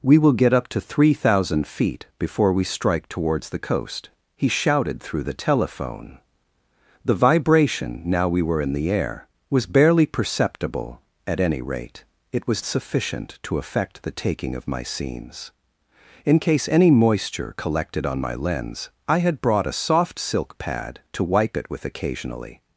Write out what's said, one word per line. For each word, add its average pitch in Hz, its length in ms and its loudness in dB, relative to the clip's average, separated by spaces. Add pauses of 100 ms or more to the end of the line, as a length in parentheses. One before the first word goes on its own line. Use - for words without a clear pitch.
"We 135 140 8
will 151 160 6
get 120 200 4
up 127 160 2
to 101 120 -4
three 151 320 2
thousand 92 540 2
feet - 400 -4 (100)
before 98 340 2
we 92 120 0
strike 87 440 -2
towards 78 420 -4
the 85 100 -6
coast," - 500 -6 (260)
he 139 120 -2
shouted 120 520 0
through - 240 -6
the 67 180 -8
telephone. 67 760 -4 (880)
The 113 80 2
vibration, 139 880 2
now 90 240 0
we 87 140 2
were 80 200 0
in 69 120 -2
the 76 160 -2
air, 69 380 -4 (240)
was 131 160 0
barely 156 400 4
perceptible, 62 920 -4 (260)
at 85 120 -2
any 80 220 0
rate 62 420 -8 (280)
it - 160 -4
was 113 180 -2
sufficient - 800 -6
to 78 140 -4
affect - 440 -6
the 71 100 -8
taking 69 440 -4
of 62 100 -10
my 64 160 -4
scenes. 60 680 -10 (760)
In 156 140 6
case 156 280 0
any 170 220 6
moisture 110 680 4
collected 78 480 -4
on 67 160 -2
my 60 140 -4
lens, 62 560 -6 (180)
I 160 120 0
had 170 220 -2
brought 104 260 0
a - 120 -6
soft 165 380 -2
silk - 400 -6
pad, 60 420 -8 (120)
to - 100 -6
wipe 98 340 0
it 69 140 -6
with 71 160 -8
occasionally. 60 760 -8 (140)